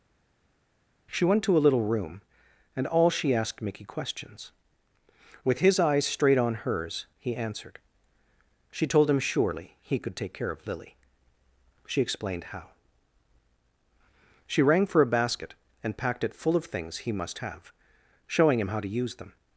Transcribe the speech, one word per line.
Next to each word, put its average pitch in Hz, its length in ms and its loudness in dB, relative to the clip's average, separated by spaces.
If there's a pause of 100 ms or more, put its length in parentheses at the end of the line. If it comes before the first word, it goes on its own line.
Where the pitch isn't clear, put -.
(1120)
She - 140 0
went 202 180 4
to 180 140 4
a 147 60 4
little 131 200 6
room, 101 380 -2 (540)
and 131 100 -2
all 165 240 4
she 143 240 0
asked 113 300 -2
Mickey 101 200 -6
questions; - 680 -12 (920)
with 127 140 2
his 185 220 4
eyes 147 260 2
straight 139 320 4
on 120 160 2
hers, 90 540 -6 (100)
he 120 180 -6
answered. 113 440 -10 (920)
She - 160 -2
told 151 240 4
him 139 100 2
surely 90 600 -2
he 135 160 -4
could - 180 -6
take 98 180 -8
care 104 180 -6
of - 160 -10
Lily. 87 280 -10 (920)
She - 140 0
explained 92 440 -4
how. - 240 -14 (1800)
She - 160 0
rang 165 240 4
for 165 160 4
a 123 100 4
basket 120 440 -2 (260)
and 117 160 -4
packed 123 260 -4
it - 120 -4
full 165 200 -2
of 165 100 -2
things 82 320 -8
he 120 140 -6
must 90 280 -6
have, 82 340 -12 (540)
showing 147 340 4
him 98 80 0
how 104 140 -2
to 101 60 -8
use 117 280 -4
them. - 180 -18 (220)